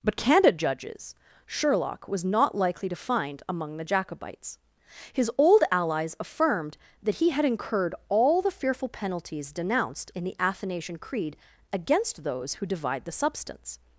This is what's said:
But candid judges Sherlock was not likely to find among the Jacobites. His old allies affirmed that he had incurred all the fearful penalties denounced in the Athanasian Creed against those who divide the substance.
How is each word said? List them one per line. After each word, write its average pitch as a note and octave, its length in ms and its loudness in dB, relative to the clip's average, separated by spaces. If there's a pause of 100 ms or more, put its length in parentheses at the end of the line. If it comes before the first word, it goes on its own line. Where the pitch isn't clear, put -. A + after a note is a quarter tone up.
But G#3 120 0
candid C#4+ 420 6
judges - 580 -6 (300)
Sherlock E3+ 640 -2
was F3+ 160 -4
not G#3+ 320 2
likely F#3 320 0
to F3 80 -4
find D3 520 -4
among D#3+ 280 -6
the D#3+ 80 -8
Jacobites. - 760 -6 (520)
His A3+ 240 0
old F#4+ 360 8
allies E3 480 0
affirmed F3+ 580 0 (240)
that G3 140 0
he E4 140 4
had D4 140 2
incurred G#3 520 0 (120)
all C4 320 4
the F#4 120 0
fearful C4 360 -2
penalties E3 640 -6
denounced F3 600 -4
in F3 100 -6
the F3+ 140 -6
Athanasian F3+ 600 -4
Creed D#3+ 380 -6 (360)
against G3 500 0
those B2+ 340 -4
who G3 100 -6
divide D3 380 -2
the - 80 -8
substance. - 680 -6 (180)